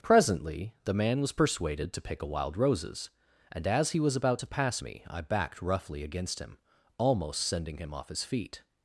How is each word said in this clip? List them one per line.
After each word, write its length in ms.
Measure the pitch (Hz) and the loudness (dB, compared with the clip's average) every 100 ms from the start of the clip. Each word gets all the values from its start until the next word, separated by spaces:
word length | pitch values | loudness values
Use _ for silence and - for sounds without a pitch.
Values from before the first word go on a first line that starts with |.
Presently 720 | - 226 151 82 78 78 107 _ | 8 8 8 0 -2 -6 -8 _
the 80 | - | -2
man 280 | 98 107 131 | 2 2 2
was 100 | 139 | 0
persuaded 600 | - 151 - 80 73 - | 2 2 2 -2 -2 -4
to 80 | - | -6
pick 200 | - 80 | -8 -6
a 40 | |
wild 320 | 73 73 71 80 | -4 -2 -4 2
roses, 520 | 139 120 50 - - _ _ _ _ | 2 2 -2 -10 -14 _ _ _ _
and 160 | - 87 | -4 2
as 240 | 120 156 | 2 2
he 80 | 165 | 2
was 160 | 151 | 2
about 240 | 131 131 123 | 4 2 2
to 80 | - | -2
pass 360 | - 135 - | -2 -2 -2
me 240 | 57 - - | -8 -14 -10
I 140 | 85 | -10
backed 400 | 80 104 82 - | -2 0 0 -4
roughly 420 | 90 95 - 71 | -2 -2 -2 -8
against 360 | 76 90 90 - | -6 -4 -4 -6
him, 180 | 53 - _ _ _ - | -10 -14 _ _ _ 0
almost 440 | 123 113 73 - | 2 2 0 -4
sending 360 | - 90 80 73 | -2 -2 -4 -8
him 160 | 80 | -8
off 160 | 73 - | -8 -8
his 140 | - | -8
feet. 380 | - 131 90 - _ _ | -4 -4 -4 -14 _ _